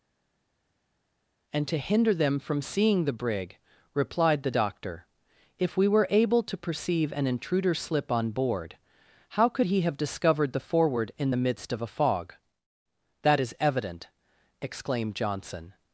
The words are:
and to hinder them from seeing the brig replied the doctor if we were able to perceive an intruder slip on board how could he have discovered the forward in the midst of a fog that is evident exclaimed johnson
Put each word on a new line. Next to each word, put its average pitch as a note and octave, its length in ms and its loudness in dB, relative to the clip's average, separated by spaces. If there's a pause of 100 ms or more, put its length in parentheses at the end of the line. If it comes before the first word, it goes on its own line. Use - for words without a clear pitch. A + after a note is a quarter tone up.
(1500)
and D3 160 0
to E3 80 -2
hinder G#3+ 360 2
them C#3+ 260 2
from D3 220 -2
seeing G3 440 2
the C3+ 80 0
brig G#2+ 440 -4 (360)
replied D3+ 500 2
the C3+ 80 0
doctor G#2 580 -2 (520)
if - 180 -2
we G3 100 4
were G#3 220 2
able A3+ 340 2
to G3 140 -8
perceive D#3+ 560 -2
an C#3 140 -2
intruder F3 480 0
slip - 360 -4
on A2+ 200 0
board G#2 480 -4 (520)
how A#3+ 200 2
could A#3+ 160 0
he F#3+ 160 2
have E3 160 0
discovered D3+ 560 0
the C3+ 80 -2
forward C3 580 0
in C3+ 140 0
the B2+ 80 0
midst B2+ 340 -2
of A2 80 -4
a A2+ 60 -4
fog G#2 480 -2 (880)
that D3 180 6
is A#2+ 180 -4
evident A2+ 500 -2 (520)
exclaimed A#2 560 -4
johnson F#2+ 560 -6 (220)